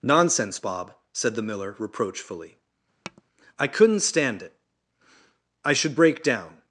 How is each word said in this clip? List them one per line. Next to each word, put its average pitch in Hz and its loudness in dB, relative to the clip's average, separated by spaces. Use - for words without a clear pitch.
'Nonsense, 143 2
Bob!' 92 -8
said 113 -4
the 110 -4
miller 101 -8
reproachfully. 95 -8
'I 143 0
couldn't 214 4
stand 127 -2
it 87 -18
I 143 2
should 139 0
break 160 6
down.' 95 -2